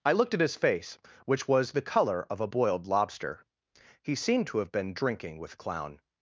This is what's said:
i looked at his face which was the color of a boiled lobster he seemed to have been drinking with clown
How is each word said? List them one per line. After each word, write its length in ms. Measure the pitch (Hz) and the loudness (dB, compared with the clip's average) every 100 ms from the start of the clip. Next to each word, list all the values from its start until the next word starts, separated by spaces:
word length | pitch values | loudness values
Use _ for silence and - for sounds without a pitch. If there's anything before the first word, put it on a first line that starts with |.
i 100 | 143 | 4
looked 200 | 190 240 | 4 2
at 60 | 185 | 2
his 140 | 160 | 2
face 420 | - 151 90 - - - - | 4 2 2 -4 -18 -20 -14
which 220 | - 131 - | -2 -2 4
was 260 | 131 127 | 2 2
the 100 | 143 | -4
color 440 | - 226 139 90 - | 0 2 2 0 -4
of 100 | 98 | -4
a 80 | 107 | -2
boiled 400 | 123 113 90 90 | 2 2 0 0
lobster 580 | 98 104 - 73 78 _ _ _ _ - _ | 0 0 -4 -8 -8 _ _ _ _ -20 _
he 120 | - 139 | -6 -2
seemed 300 | - 247 202 | 2 2 2
to 100 | 110 | -2
have 120 | 95 | -2
been 240 | 104 95 | -2 -4
drinking 440 | 90 131 110 90 78 | -2 -2 -2 -8 -10
with 200 | 80 - | -14 -10
clown 420 | - 85 76 73 _ _ | -8 -6 -8 -12 _ _